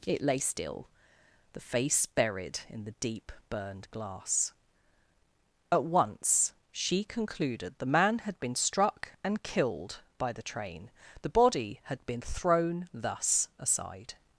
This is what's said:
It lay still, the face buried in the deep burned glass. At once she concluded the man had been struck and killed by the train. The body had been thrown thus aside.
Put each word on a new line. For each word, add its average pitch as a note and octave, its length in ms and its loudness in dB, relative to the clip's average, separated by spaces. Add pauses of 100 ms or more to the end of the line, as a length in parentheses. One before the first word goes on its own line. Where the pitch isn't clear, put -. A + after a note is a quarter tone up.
It F#3 160 0
lay C3+ 180 2
still, D2+ 500 -6 (640)
the - 60 -12
face - 460 0
buried G2+ 540 0 (100)
in A2 140 -10
the G#2+ 160 -10
deep A2+ 320 -6 (180)
burned G2 420 -8
glass. - 640 -4 (1160)
At D#3+ 120 4
once D#3+ 720 2 (180)
she - 320 0
concluded C#3 720 -4
the C3 80 -6
man F#3 340 4
had G#3 200 -8
been B2 160 -4
struck - 560 0 (120)
and G#3 200 -2
killed G#2 580 -2 (160)
by B2 140 -2
the A2+ 100 -10
train. F#2+ 480 -10 (320)
The D3 80 -4
body D3+ 560 4
had - 220 -8
been A#2+ 160 -4
thrown E3+ 720 2
thus - 540 0 (100)
aside. F#2 560 -4 (240)